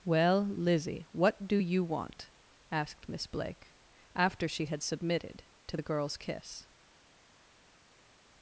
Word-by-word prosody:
Well, 175 +4 +6
Lizzie, 170 -3 +1
what 195 +3 +3
do 205 - +4
you 185 -2 +3
want?' 160 -3 -5 0.4
asked 150 -1 -3
Miss - - -4
Blake, - - -7 0.4
after 180 -2 +3
she 160 +1 -2
had 150 -1 -4
submitted 170 +1 -2 0.2
to 170 - -5
the 160 - -2
girl's 145 -1 -2
kiss. - - -8
170 Hz, 120 wpm, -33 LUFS, 155-185 Hz, 0.4 s, Well